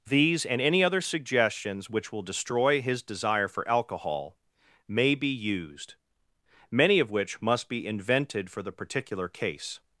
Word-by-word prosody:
These, 150 +4 +4
and 125 0 0
any 165 +7 +5
other 185 +1 +3
suggestions 115 - 0
which 110 -1 -4
will 110 - -6
destroy 120 +8 +1
his 125 -1 -2
desire 105 -2 0
for 95 - -6
alcohol, 75 -11 -2 0.5
may 120 +7 +4
be 145 0 -2
used, 100 - -5 0.8
many 165 - +6
of 110 - +1
which 100 -1 -3
must 120 +2 +1
be 120 -1 -5
invented 105 +1 -1
for - - -9
the - - -8
particular - - -6
case. - - -6
120 Hz, 150 wpm, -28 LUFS, 105-140 Hz, 0.8 s, many